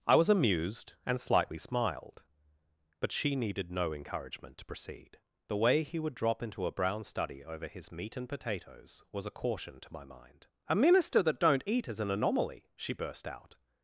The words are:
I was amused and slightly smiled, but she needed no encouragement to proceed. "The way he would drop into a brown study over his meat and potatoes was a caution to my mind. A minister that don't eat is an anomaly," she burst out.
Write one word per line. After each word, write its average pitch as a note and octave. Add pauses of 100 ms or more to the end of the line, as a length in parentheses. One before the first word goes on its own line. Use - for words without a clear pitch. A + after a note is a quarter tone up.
I B2
was E3
amused G#2+ (100)
and B2+
slightly F2
smiled, - (760)
but -
she C#3+
needed G2
no F2+
encouragement C#2+
to -
proceed. - (300)
"The G#2
way B2
he D#3+
would D#3
drop A2+
into G#2
a E2
brown G2
study D2
over D#2+
his -
meat F2+
and B2+
potatoes F#2
was G2+
a G#2
caution F2+
to -
my D2+
mind. B1 (200)
A D#3
minister D#4
that D3+
don't D3
eat A#3
is G#2+
an G2+
anomaly," G#2 (100)
she -
burst -
out. - (280)